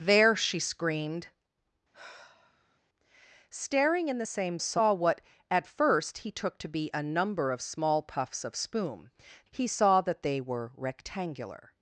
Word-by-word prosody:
There!" 215 +4 +9
she 185 - +1
screamed. 160 0 -2 2.2
Staring 305 +4 +2
in 260 - -1
the 225 - -3
same 195 -6 -3
saw 220 +4 +3
what 170 -4 +2 0.3
at 180 -1 +2
first 290 - +2
he 220 - -8
took 195 -2 -5
to 180 - -9
be 155 -1 -4
a 150 - -2
number 165 -1 0
of 125 0 -5
small 155 -1 0
puffs 130 -3 -5
of - - -7
spume. 225 -2 -4 0.4
He 260 - -3
saw 200 -4 +5
that 175 -2 -3
they 140 -3 -1
were 125 -2 -6
rectangular. 135 - -8
175 Hz, 140 wpm, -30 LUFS, 150-210 Hz, 2.2 s, There